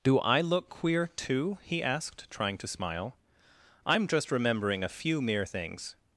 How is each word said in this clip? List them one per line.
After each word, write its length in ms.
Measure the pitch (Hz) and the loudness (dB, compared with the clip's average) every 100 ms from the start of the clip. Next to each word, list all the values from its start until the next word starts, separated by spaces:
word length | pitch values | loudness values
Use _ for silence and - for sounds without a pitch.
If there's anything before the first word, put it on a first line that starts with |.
"Do 160 | - 135 | 4 4
I 220 | - 131 | 4 2
look 280 | 165 180 - | 4 0 -2
queer, 380 | - 165 165 170 | -4 0 0 0
too?" 500 | - - 131 170 196 | -6 -2 0 0 -6
he 220 | - 170 | -4 -2
asked, 460 | 127 143 - - - | -2 -2 -6 -14 -18
trying 280 | - 101 98 | -2 -2 -2
to 80 | - | -8
smile. 500 | - 90 82 107 - _ _ _ - - - | -4 -4 -2 -6 -10 _ _ _ -20 -20 -8
"I'm 220 | - 170 196 | 0 2 4
just 240 | 156 - | 0 2
remembering 520 | 127 120 113 101 95 | 2 2 2 2 0
a 60 | 92 | -2
few 320 | - 160 160 | -2 -2 0
mere 240 | 120 104 | 2 0
things." 540 | 95 95 82 90 - - _ | 0 -4 -8 -10 -14 -16 _